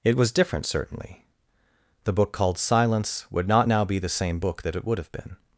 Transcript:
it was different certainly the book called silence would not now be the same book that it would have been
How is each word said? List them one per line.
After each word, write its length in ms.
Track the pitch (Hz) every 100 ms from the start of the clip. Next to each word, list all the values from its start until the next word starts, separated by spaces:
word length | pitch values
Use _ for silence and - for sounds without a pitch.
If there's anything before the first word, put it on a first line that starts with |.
it 140 | 113 127
was 140 | 117
different 340 | - 180 76
certainly 600 | - 76 - - - - _ _ _ _ _ _ _ _
the 80 | -
book 180 | 98 101
called 260 | - 92 92
silence 720 | - 117 117 110 104 - -
would 180 | 87 90
not 220 | 110 120
now 160 | 107
be 160 | 101 95
the 100 | 87
same 300 | - 90 85
book 240 | 92 -
that 140 | 80 85
it 80 |
would 120 | - 85
have 140 | 80
been 240 | - - 90 _